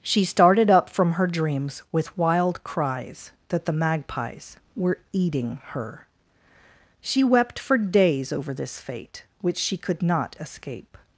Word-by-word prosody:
She 205 -3 +2
started 195 +4 +6
up 185 -3 +6
from 175 -3 +2
her 185 +1 +1
dreams 150 -5 -3
with 160 -1 -3
wild 175 +1 +1
cries 130 -5 -5 0.2
that 170 -1 -2
the 170 - -1
magpies 155 -7 -4 0.2
were 185 -5 -1
eating 150 -11 -2
her. - - -9 0.9
She 270 -1 +1
wept 245 -2 +3
for 270 0 +2
days 180 - +2
over 140 0 -5
this - - -7
fate, - - -12 0.2
which 175 0 -1
she 190 - -1
could 180 0 -5
not 170 -2 0
escape. - - -12
175 Hz, 145 wpm, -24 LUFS, 155-190 Hz, 0.9 s, started